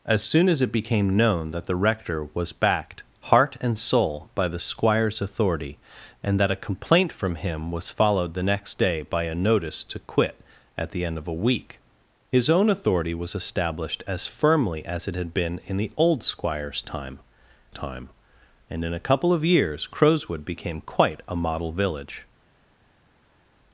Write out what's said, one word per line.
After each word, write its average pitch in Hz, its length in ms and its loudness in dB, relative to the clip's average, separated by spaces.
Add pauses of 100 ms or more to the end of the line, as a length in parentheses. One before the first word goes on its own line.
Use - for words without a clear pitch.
As 110 180 4
soon 175 260 6
as 143 140 2
it 113 80 0
became 104 440 2
known 92 360 2
that 82 140 -6
the 92 100 -2
Rector 92 580 0
was 87 200 -4
backed, 90 500 0 (220)
heart 127 360 4
and 117 160 0
soul, 82 560 0
by 95 140 0
the 85 100 -4
Squire's 110 640 0
authority, 85 560 -2 (460)
and 98 160 2
that 98 100 4
a 95 160 -4
complaint 165 460 2
from 90 240 -4
him 80 360 -4
was 85 200 -6
followed 98 420 2
the 90 80 -4
next 98 380 -2
day 87 240 0
by 85 220 -2
a 82 100 -4
notice 90 480 0
to - 160 -10
quit - 420 -2 (340)
at 85 140 -4
the 87 160 -4
end 82 140 -4
of 78 80 -8
a 82 60 -4
week, 101 460 -2 (500)
his 127 200 2
own 185 180 4
authority 90 460 0
was 85 220 -6
established 82 720 -4
as 95 180 -4
firmly 120 600 0
as 85 220 -6
it 87 80 -4
had 87 180 -4
been 87 320 0
in 95 100 -4
the 104 220 -2
old 160 260 2
Squire's 76 580 -4
time 67 380 -10 (500)
time, 64 400 -10 (600)
and 82 140 -4
in 85 100 -2
a 85 120 -6
couple 139 260 4
of 160 140 0
years 107 420 2
Crowswood 147 560 2
became 82 380 -6
quite 87 440 0
a 87 120 -4
model 82 340 -2
village. 80 540 -4 (1500)